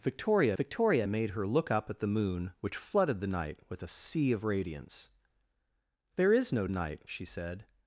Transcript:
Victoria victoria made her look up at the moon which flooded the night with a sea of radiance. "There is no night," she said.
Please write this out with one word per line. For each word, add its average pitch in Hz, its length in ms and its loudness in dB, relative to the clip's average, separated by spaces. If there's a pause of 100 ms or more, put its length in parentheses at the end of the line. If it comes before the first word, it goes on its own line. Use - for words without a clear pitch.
Victoria 143 560 2
victoria 139 520 2
made 110 240 0
her 98 160 -2
look 143 240 0
up 107 180 2
at - 120 -8
the 107 60 0
moon 92 540 0
which - 160 -4
flooded 151 440 0
the 98 60 -2
night 85 420 -4
with - 140 -10
a 90 60 -8
sea - 440 -2
of 104 120 -2
radiance. 92 640 -4 (1080)
"There 190 160 4
is 247 200 2
no 107 160 2
night," 85 400 -2
she - 160 -10
said. 87 400 -8 (220)